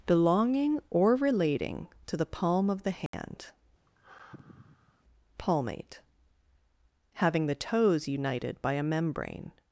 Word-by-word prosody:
Belonging 225 - +4
or 210 +8 +5
relating 200 - 0 0.2
to 175 - -4
the 160 - 0
palm 185 +4 0
of 195 0 -4
the 195 -2 -1
hand. - - -11 1.9
PALMATE. - - -3 1.1
Having 165 -2 +1
the 145 - -1
toes 205 -10 +2
united 135 -3 -4
by 135 - 0
a 145 +1 -2
membrane. 155 -1 -3
175 Hz, 105 wpm, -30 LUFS, 155-210 Hz, 1.9 s, or